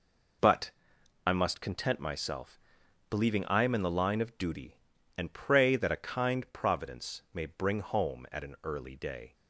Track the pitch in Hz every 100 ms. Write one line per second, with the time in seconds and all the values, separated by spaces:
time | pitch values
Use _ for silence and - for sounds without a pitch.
0 | _ _ _ _ 107 - - _ _ _
1 | _ _ - 92 90 - - 90 127 127
2 | 73 71 - 69 62 - _ _ _ _
3 | _ 104 113 104 - 101 123 117 92 87
4 | 95 107 113 _ 87 80 65 - _ _
5 | _ - 87 - - 139 131 131 90 82
6 | - 127 123 127 - - 107 85 71 62
7 | - - _ 87 78 - 95 104 101 107
8 | 82 64 62 71 71 65 80 73 65 65
9 | 73 62 58 _